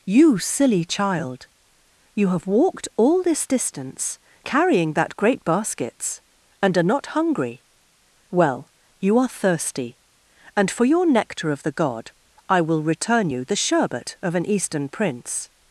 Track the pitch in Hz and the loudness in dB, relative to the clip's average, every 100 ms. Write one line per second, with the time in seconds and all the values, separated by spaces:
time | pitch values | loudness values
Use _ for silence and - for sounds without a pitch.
0 | - 220 330 202 - - 269 190 170 - | 4 6 6 4 -2 2 2 2 0 -2
1 | 202 170 131 127 - _ _ _ _ _ | -2 -2 -4 -10 -16 _ _ _ _ _
2 | _ - 196 180 190 202 370 - - - | _ 0 0 0 0 2 2 0 -8 2
3 | 240 359 359 302 - 247 - - 131 - | 4 4 2 -2 0 -2 -2 -8 -12 -8
4 | - - _ _ - 269 359 220 160 151 | -8 -8 _ _ -2 0 2 2 2 0
5 | 160 - 202 220 - 170 220 - 127 _ | -4 0 0 0 -2 -2 -4 -8 -10 _
6 | - - _ _ _ _ 196 180 170 277 | -12 -12 _ _ _ _ 0 2 2 0
7 | - 302 330 262 123 120 _ _ _ _ | -2 -2 -2 -2 -4 -8 _ _ _ _
8 | _ _ _ 175 160 123 - _ _ _ | _ _ _ 0 2 0 -10 _ _ _
9 | 190 226 254 - 196 165 - - 120 - | 0 2 0 0 0 0 -4 -6 -10 -12
10 | _ _ _ _ - - 196 - 240 339 | _ _ _ _ -6 -2 -2 2 2 4
11 | 349 233 - - 160 143 156 147 151 113 | 4 2 0 -6 -4 -4 -6 -2 -4 -4
12 | - _ _ _ - 185 160 160 151 156 | -14 _ _ _ 0 0 2 0 0 -2
13 | - 233 180 127 127 202 - 330 214 123 | 0 0 0 -4 -4 -4 0 0 0 -4
14 | - - 180 175 185 208 - 156 143 - | -10 -8 -4 -4 -2 -2 -2 -6 -6 -4
15 | 202 123 - - - _ _ | -4 -4 -10 -12 -12 _ _